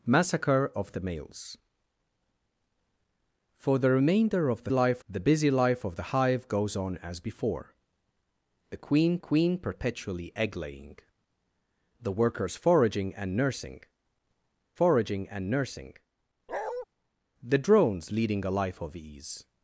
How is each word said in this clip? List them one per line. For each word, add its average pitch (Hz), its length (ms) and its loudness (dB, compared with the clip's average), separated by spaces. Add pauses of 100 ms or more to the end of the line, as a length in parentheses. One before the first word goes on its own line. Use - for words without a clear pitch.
Massacre 139 680 2
of 101 180 -6
the - 60 -6
Males 87 600 -8 (2000)
For 135 220 0
the 127 140 4
remainder 170 580 4
of 117 140 -2
the - 80 -4
life 127 400 2
the 98 100 -6
busy 147 300 4
life 127 340 2
of 90 120 -6
the - 180 -8
hive 127 340 0
goes 104 300 -2
on 95 220 -4
as 87 200 -10
before, - 560 -6 (960)
the 101 80 -12
queen 165 400 2
queen 170 380 2
perpetually 95 800 -6
egg 107 180 -2
laying, 71 440 -10 (1000)
the 104 140 -4
workers 104 460 -2
foraging 110 560 4
and 95 240 -4
nursing 120 420 -4 (920)
foraging 110 560 2
and 98 240 -4
nursing, 123 420 -4 (1500)
the 123 140 2
drones 139 520 2
leading 104 360 0
a 92 60 -2
life 95 280 -2
of 82 160 -10
ease. 76 480 -14 (200)